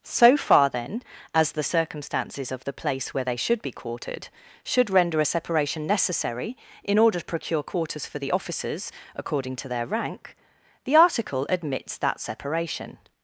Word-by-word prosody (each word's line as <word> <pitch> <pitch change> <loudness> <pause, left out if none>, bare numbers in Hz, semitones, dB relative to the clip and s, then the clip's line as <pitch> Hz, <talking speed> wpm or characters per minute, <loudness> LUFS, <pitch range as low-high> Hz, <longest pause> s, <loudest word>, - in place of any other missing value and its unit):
So 240 +3 +7
far, 145 - +6
then, 135 - -5 0.3
as 160 -1 +4
the 150 - -3
circumstances 150 -5 -2
of 130 -1 -6
the 140 - -5
place 135 -3 -3
where 135 - -1
they 125 -1 -2
should 235 - +1
be - - -5
quartered, - - -8 0.3
should 250 -4 +2
render 175 -4 +4
a 155 - +3
separation 155 -2 0
necessary, 185 - 0 0.3
in 200 +1 +2
order 220 -5 +5
to - - -11
procure 160 -2 -2
quarters 160 -4 -3
for - - -7
the 140 -1 -4
officers, - - -3 0.2
according 130 -3 -4
to 135 - -6
their 120 -1 -2
rank, 225 +2 -5 0.5
the 280 +4 +3
article 230 - +5
admits 160 -7 -2
that - - -1
separation. 160 +8 -4
160 Hz, 165 wpm, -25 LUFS, 140-200 Hz, 0.5 s, So